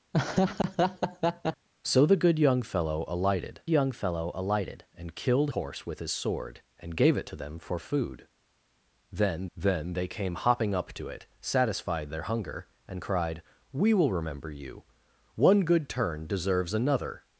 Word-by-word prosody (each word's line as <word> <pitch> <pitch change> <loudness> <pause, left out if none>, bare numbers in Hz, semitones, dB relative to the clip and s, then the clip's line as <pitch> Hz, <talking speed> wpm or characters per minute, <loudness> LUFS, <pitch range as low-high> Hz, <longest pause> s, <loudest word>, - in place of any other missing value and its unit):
So 135 +3 +6
the 195 - +7
good 170 -3 +4
young 130 -5 +5
fellow 80 -6 -2
alighted 90 +2 -1
young 140 -5 +4
fellow 85 -7 -3
alighted 100 +1 -2
and 85 0 -11
killed 140 +2 +2
horse 70 - -5
with - - -7
his - - -3
sword, - - -4 0.2
and 85 -1 -10
gave - - +6
it - - -5
to - - -10
them 75 +3 -9
for 85 +2 -5
food. 85 - -3 0.9
Then 95 -3 0
then 90 -3 0
they 90 0 -2
came 95 -2 -4
hopping 115 -5 +2
up 90 - -3
to - - -8
it, - - -11 0.2
satisfied 95 - 0
their 80 +1 -5
hunger, 115 -2 -4 0.2
and 90 -1 -8
cried: 85 -4 -2 0.3
'We 210 +11 +4
will 155 - +4
remember 80 -2 -5
you 70 -2 -12 0.5
one 195 -2 +6
good 165 -4 +3
turn 80 -10 -2
deserves 90 -1 0
another! 125 +5 0
95 Hz, 150 wpm, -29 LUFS, 85-130 Hz, 0.9 s, the